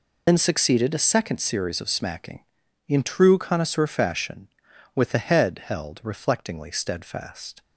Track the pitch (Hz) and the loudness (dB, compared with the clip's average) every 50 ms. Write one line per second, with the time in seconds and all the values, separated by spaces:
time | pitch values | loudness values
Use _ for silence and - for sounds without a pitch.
0 | _ _ _ _ _ 170 175 165 - - 165 - - - 127 113 120 139 160 151 | _ _ _ _ _ 4 4 4 2 0 0 0 2 2 2 2 2 0 0 0
1 | - - - 165 220 - 127 - - - - 101 92 87 85 - 104 - - - | 0 2 2 2 0 0 -6 -4 -4 -4 -4 -2 -4 -4 -4 -6 -6 -6 -4 -4
2 | - 92 82 - - - - - _ _ _ _ _ _ _ _ _ - 143 139 | -4 -6 -6 -8 -12 -16 -16 -16 _ _ _ _ _ _ _ _ _ 0 0 0
3 | 131 - - - 185 190 190 185 - - 180 170 165 - - - 151 147 - - | 0 -2 2 6 8 8 8 6 2 -2 -2 -2 0 -2 -2 -2 -2 -2 0 0
4 | 117 87 82 - - - - 92 98 _ _ _ _ _ _ - - _ _ 135 | 0 0 -2 -6 -8 -10 -12 -16 -18 _ _ _ _ _ _ -20 -20 _ _ 0
5 | 123 - - 123 - - 170 165 123 95 78 - - - 107 82 76 76 76 - | 0 2 0 -4 2 4 4 4 4 2 -2 -8 -8 -8 -6 -6 -6 -10 -14 -10
6 | - 110 101 - - - 123 - _ - 87 80 76 80 - - - - 87 85 | -10 -10 -10 -4 -2 -2 -2 -2 _ -12 -10 -10 -12 -10 -8 -6 -6 -6 -6 -8
7 | - - - - - - - - - - - - _ _ _ | -10 -10 -10 -10 -10 -12 -16 -16 -18 -18 -20 -20 _ _ _